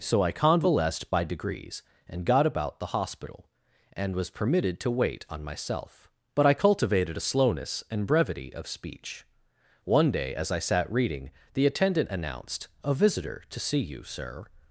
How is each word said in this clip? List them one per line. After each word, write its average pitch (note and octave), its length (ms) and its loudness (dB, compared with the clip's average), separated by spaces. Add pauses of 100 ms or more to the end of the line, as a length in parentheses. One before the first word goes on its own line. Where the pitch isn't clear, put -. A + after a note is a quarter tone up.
So G#2 220 2
I F2+ 80 2
convalesced D3+ 800 2
by F2 160 2
degrees D#2 560 -8 (260)
and F2 180 -6
got C3 200 4
about D2+ 340 -2
the - 140 -6
hospital, - 560 -6 (420)
and F#2+ 240 -2
was F#2 140 0
permitted A2 500 0
to B2 100 -2
wait A2+ 380 -2
on D#2 160 -8
myself. - 680 -8 (260)
But C#3+ 100 4
I C#3+ 80 8
cultivated G2 640 2
a - 100 -6
slowness G#2+ 600 0
and G#2 160 -2
brevity G2 480 0
of - 140 -10
speech. - 580 -12 (600)
One C3+ 260 4
day C#2 240 -2
as - 160 -4
I F2 80 0
sat F2+ 320 0
reading D#2+ 400 -2 (240)
the C3+ 100 2
attendant E3+ 460 2
announced, D2+ 560 -6 (160)
"A C#3+ 100 0
visitor C3+ 560 0
to - 100 -8
see - 220 0
you, C#2+ 220 -6
sir." C2+ 420 -10 (260)